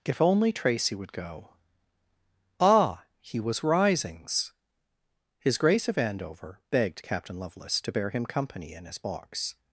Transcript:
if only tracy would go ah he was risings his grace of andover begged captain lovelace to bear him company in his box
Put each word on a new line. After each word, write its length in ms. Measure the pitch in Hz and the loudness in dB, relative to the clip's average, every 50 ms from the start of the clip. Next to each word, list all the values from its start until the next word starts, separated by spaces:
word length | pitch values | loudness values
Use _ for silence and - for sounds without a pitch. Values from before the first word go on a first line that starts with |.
| _ | _
if 160 | - 135 - | -4 2 4
only 300 | 156 175 196 208 220 226 | 4 4 6 4 2 2
tracy 440 | 220 - - 131 120 117 - - 110 | 0 0 0 0 0 2 -2 -4 -4
would 160 | 98 98 - | -4 -6 -6
go 420 | - 92 90 85 82 95 98 - _ _ _ _ _ _ _ _ _ _ _ _ _ _ _ _ _ _ _ _ _ _ | -6 -6 -8 -8 -12 -14 -16 -18 _ _ _ _ _ _ _ _ _ _ _ _ _ _ _ _ _ _ _ _ _ _
ah 460 | 180 190 220 220 180 113 80 - - _ _ _ | 6 8 8 8 6 4 0 -8 -16 _ _ _
he 200 | _ - - 117 | _ -8 -6 -4
was 240 | 107 117 113 - - | -2 -2 -2 0 2
risings 920 | 156 160 180 196 208 185 - - 87 82 82 85 - - - - - _ _ _ _ _ _ _ _ _ _ _ _ _ _ _ _ _ _ | 2 4 4 4 4 2 0 -2 -8 -12 -14 -10 -4 -4 -4 -4 -6 _ _ _ _ _ _ _ _ _ _ _ _ _ _ _ _ _ _
his 180 | _ 135 120 | _ -2 0
grace 300 | - - 151 190 233 - | 2 4 4 4 2 0
of 100 | - - | -2 -2
andover 640 | 151 120 107 101 95 92 80 80 - - - 92 _ _ _ | 0 -2 -2 -2 -6 -8 -10 -10 -14 -16 -16 -18 _ _ _
begged 340 | - 127 113 92 - - | 2 2 2 2 -2 -10
captain 380 | - - 104 90 - - 95 90 | -6 -4 -4 -4 -4 -8 -10 -10
lovelace 420 | 92 85 _ 95 - - - - | -10 -10 _ -16 -8 -4 -4 -4
to 100 | - - | -4 -4
bear 180 | - 110 101 101 | -4 -2 -4 -2
him 160 | - 123 120 | -4 -4 -6
company 480 | - - 156 139 - - 95 82 78 80 | -4 -4 -4 -4 -4 -8 -12 -12 -12 -14
in 120 | 85 87 | -14 -14
his 140 | 78 - - | -14 -16 -10
box 560 | - 104 85 78 82 _ - - - - - _ _ _ | -8 -8 -8 -8 -12 _ -10 -10 -10 -10 -12 _ _ _